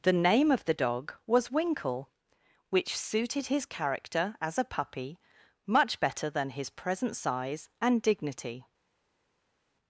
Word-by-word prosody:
The 185 +1 +6
name 180 - +6
of 270 -4 +3
the 160 - +3
dog 125 -3 -1
was 245 +1 +3
Winkle, 210 - -1 0.6
which 185 -1 +2
suited 240 +5 -1
his 275 0 0
character 165 +6 -2
as 160 0 -3
a 255 - +4
puppy 140 - -6 0.5
much - - +4
better 155 - 0
than 140 -2 -2
his 140 0 -6
present 190 +6 -3
size 130 +4 -3
and 240 0 +4
dignity. 140 - -2
175 Hz, 135 wpm, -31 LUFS, -, 0.6 s, The